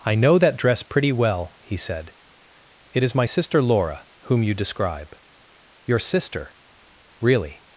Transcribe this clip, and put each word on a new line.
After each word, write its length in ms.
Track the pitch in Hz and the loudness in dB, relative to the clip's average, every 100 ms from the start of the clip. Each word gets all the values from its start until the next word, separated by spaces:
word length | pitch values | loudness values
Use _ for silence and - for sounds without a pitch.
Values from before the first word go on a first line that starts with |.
"I 120 | 113 | 0
know 220 | 110 135 180 | 2 4 4
that 200 | 170 131 | 4 2
dress 260 | 123 123 | 0 0
pretty 280 | - 143 143 | 0 -2 0
well," 420 | 120 113 92 85 _ | 0 0 0 -8 _
he 160 | - 98 | -8 -6
said. 360 | - 82 80 - _ _ _ - _ _ _ | -4 -8 -12 -20 _ _ _ -20 _ _ _
"It 120 | - | -2
is 100 | 127 | 0
my 120 | 131 | 0
sister 380 | 120 - 160 156 | 0 0 2 2
Laura 440 | 123 110 85 73 - _ | 4 2 0 -6 -16 _
whom 220 | - 123 | -2 0
you 100 | 107 | 0
describe." 640 | 101 101 - 95 73 76 - _ _ _ _ _ _ - | -2 -4 -4 -6 -6 -14 -20 _ _ _ _ _ _ -2
"Your 140 | 117 | -2
sister! 540 | - 190 - - 71 _ _ _ _ _ _ - | 0 -2 -2 -6 -12 _ _ _ _ _ _ -2
Really! 440 | 117 127 76 - _ | 2 2 0 -14 _